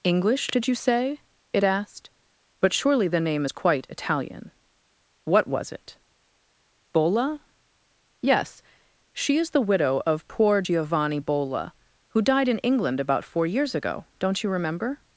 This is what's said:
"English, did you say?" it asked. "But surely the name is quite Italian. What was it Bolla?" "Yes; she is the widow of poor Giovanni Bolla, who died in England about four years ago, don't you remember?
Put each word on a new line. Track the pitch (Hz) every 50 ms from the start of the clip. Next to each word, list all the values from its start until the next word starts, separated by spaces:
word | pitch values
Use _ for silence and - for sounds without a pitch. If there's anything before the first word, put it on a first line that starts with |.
| -
"English, | 180 175 180 180 208 254 269 -
did | - - 247 226
you | - 247
say?" | - - - 240 240 254 269 294 - _ _ _ _ _ _ -
it | 202 196
asked. | 190 190 196 208 - - - - - _ _ _ _ _ _ _ _ _ _
"But | - 185 -
surely | - - 277 285 254 202
the | 175 160 165
name | 165 165 151 147
is | 147 139
quite | - - - 180 156 131 - -
Italian. | - - - - 156 143 127 - - - - 170 _ _ _ _ _ _ _ _ _ _ _ _ _ _ _
What | 151 170 208 - -
was | 135 - - -
it | - - _ - - _ _ _ _ _ _ _ _ _ _ _ _ _ _ _ _ _ _ _
Bolla?" | - 160 156 170 196 226 254 294 311 - _ _ _ _ _ _ _ _ _ _ _ _ _ _ _ _
"Yes; | - 262 240 - - - - - _ _ _ _ _ _ _ _ _ _
she | _ - - - 277
is | 311 330 -
the | - 294
widow | 226 190 196 180 151 131 135 135 -
of | 165 156 160 - -
poor | - - 220 208 208 202
Giovanni | 185 - 175 165 156 151 165 156 151 151 151
Bolla, | 147 139 - 147 143 143 135 131 98 80 - _ _ _ _ _ _ _ _
who | _ 220 202
died | 262 262 269 269 254
in | 233 -
England | - 240 269 247 180 127 127 131
about | 139 139 139 - -
four | - - 170 165
years | 165 185 254 294 262 -
ago, | 147 - 90 71 - 160 _ _ _
don't | - 190 190 - -
you | 202
remember? | 190 180 175 156 165 175 220 247 285 - _ _ _